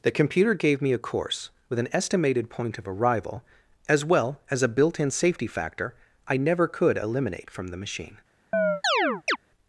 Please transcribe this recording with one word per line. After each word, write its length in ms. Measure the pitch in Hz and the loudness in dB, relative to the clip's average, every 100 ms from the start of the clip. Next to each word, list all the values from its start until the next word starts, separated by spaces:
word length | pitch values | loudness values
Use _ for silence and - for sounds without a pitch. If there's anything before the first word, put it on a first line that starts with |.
The 80 | 139 | 0
computer 440 | - 147 180 220 | 2 2 4 2
gave 260 | 185 156 139 | 4 2 2
me 120 | 139 | 2
a 40 | 123 | 0
course 540 | - 104 - - - _ _ | -2 -4 -4 -8 -10 _ _
with 80 | 117 | -2
an 120 | 123 | 0
estimated 560 | 170 - 196 143 123 117 | -2 0 2 2 0 -2
point 300 | - 120 - | -4 -6 -6
of 80 | 98 | -8
arrival 560 | 95 120 113 - - _ _ _ _ - | 0 2 2 -4 -10 _ _ _ _ 0
as 160 | 151 | 0
well 360 | 151 170 120 143 - | 4 2 2 -6 -6
as 140 | 131 | 0
a 60 | 127 | 0
built 320 | 113 156 170 | 4 2 2
in 100 | 143 | -2
safety 360 | - 175 170 - | 2 0 0 -6
factor 480 | - 80 - 107 - _ _ - | -4 -8 -6 -8 -8 _ _ -4
I 100 | 135 | 0
never 320 | 143 175 170 | 2 2 0
could 280 | - 170 101 | 2 2 2
eliminate 540 | 107 123 120 87 - | -2 -2 -2 -6 -12
from 180 | - 92 | -10 -10
the 80 | 87 | -8
machine. 420 | 101 - 82 - _ _ _ 659 622 605 740 523 330 226 - - _ _ | -10 -10 -12 -16 _ _ _ 0 0 0 0 0 0 -2 -4 -6 _ _